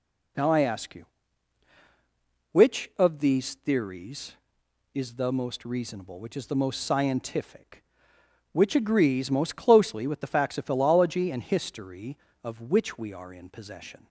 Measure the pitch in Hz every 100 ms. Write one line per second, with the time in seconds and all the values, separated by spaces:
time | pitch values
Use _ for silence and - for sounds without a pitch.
0 | _ _ _ - 147 156 135 107 - 85
1 | - _ _ _ _ _ _ _ _ _
2 | _ _ _ _ _ 160 262 - - -
3 | 180 151 143 131 - - - 135 101 92
4 | 98 143 - - _ _ _ _ _ 139
5 | 123 120 127 131 123 - 120 123 117 104
6 | 92 90 113 143 - 135 135 - - 139
7 | 139 131 - 156 - - _ - _ _
8 | _ _ _ _ _ 151 202 - 220 220
9 | 147 131 131 135 165 - - 226 - 107
10 | 131 151 - 151 139 - - 131 135 175
11 | 175 180 180 123 - 190 - - 95 90
12 | 113 143 _ _ 120 113 117 190 - -
13 | 107 92 90 90 90 - 98 92 - -
14 | _